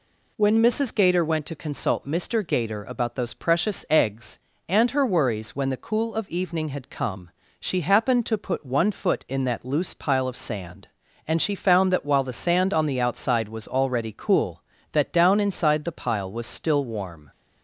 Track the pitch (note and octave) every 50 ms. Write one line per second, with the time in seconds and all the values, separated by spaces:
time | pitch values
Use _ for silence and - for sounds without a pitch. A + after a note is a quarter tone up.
0 | _ _ _ _ _ _ _ - G#3 G#3 A3 A3+ A3+ A#3 A#3+ - C#4 A3+ - -
1 | F#3+ F3+ F3+ F3+ E3 D3+ D#3+ D#3 D3 - D#3+ - - D#3 C#3+ - - D3 B2 -
2 | _ C#3 D3+ F3+ - - - A3 F#3+ - D3+ B2+ A#2 G#2 A2 G#2 G#2 - A#2+ A2
3 | A#2+ A#2 _ - A#2+ A#2 - _ - - E3+ E3+ - G#3+ G3 - - _ D#3 D#3
4 | B2 A2 G#2 A2+ - - - _ _ _ _ _ _ - F3 G#3 A#3+ A#3+ - C#4+
5 | C#4 A#3 F#3 E3 C#3 B2+ A2 G#2+ A2 - - C#3 C3+ C3+ C3 - - - G#3+ G#3+
6 | A3+ A3+ F#3+ A3 G3+ - E3 F3+ F#3 D#3+ F3 D#3+ D#3 D3+ C3+ C#3+ B2 _ - -
7 | D3 A2 F#2+ G2 F2+ F2 _ _ _ _ _ _ - - - F#3 C#3+ D#3 G3 A3
8 | - - B3+ B3 A#3 - A3+ G#3 - - F#3 - - B2+ B2 C#3+ F3+ G#3+ - -
9 | - F#3+ C3+ - - - C3+ C3+ C3 B2+ A#2 - - B2+ C3+ D#3 F3+ - - _
10 | - - C3+ C3 C3 B2+ B2 - - - A#2 G2 F#2 F2 F2 - - _ _ _
11 | _ _ _ _ _ - D#3+ E3 - - G3+ - - F#3+ F3+ F#3 F#3+ F#3+ F3+ -
12 | - D3 C#3+ C#3 C3+ C3 A#2+ - - F3 E3+ F3+ F#3 F#3+ F3+ D#3+ D#3 D3+ C3+ B2
13 | B2 B2 A#2+ - - C#3 B2 A#2 A2+ G#2 A2 A2 - - A#2+ C3 C3+ C3 B2+ A#2+
14 | A2+ A2+ G#2+ - - - G3 D#3+ A2+ F#2 E2 _ _ _ _ _ _ _ - D3+
15 | C#3+ _ - E3 E3+ F#3 G3+ G#3+ G#3 G3+ F3+ - - D3+ D3+ D#3 D3 E3+ - -
16 | - B2 A2+ G#2 G2 F#2+ G2+ A#2 A#2+ - - - - E3 D3+ C#3+ C#3 A#2+ A2 G#2+
17 | G2 F2+ E2+ D#2 D2+ - _ _ _ _ _ _